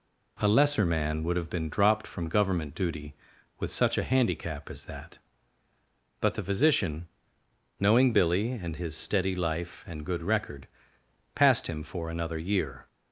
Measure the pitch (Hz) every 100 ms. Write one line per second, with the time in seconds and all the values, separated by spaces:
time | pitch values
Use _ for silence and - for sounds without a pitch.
0 | _ _ _ - 104 113 143 - 90 80
1 | 76 78 80 87 82 87 80 - 101 107
2 | - - 82 107 98 90 76 78 90 78
3 | 76 - _ _ _ _ 85 - 120 -
4 | 87 131 110 80 85 73 - 71 - 73
5 | 78 - _ _ _ _ _ _ _ _
6 | _ _ 107 - 90 98 151 143 82 76
7 | 87 _ _ _ _ _ _ _ 101 117
8 | 131 104 85 90 113 123 87 78 85 76
9 | - 98 92 90 85 80 85 - - 80
10 | 76 87 82 107 - 69 71 _ _ _
11 | _ _ _ - 143 123 - 78 78 92
12 | 82 82 82 80 87 101 71 65 - _
13 | _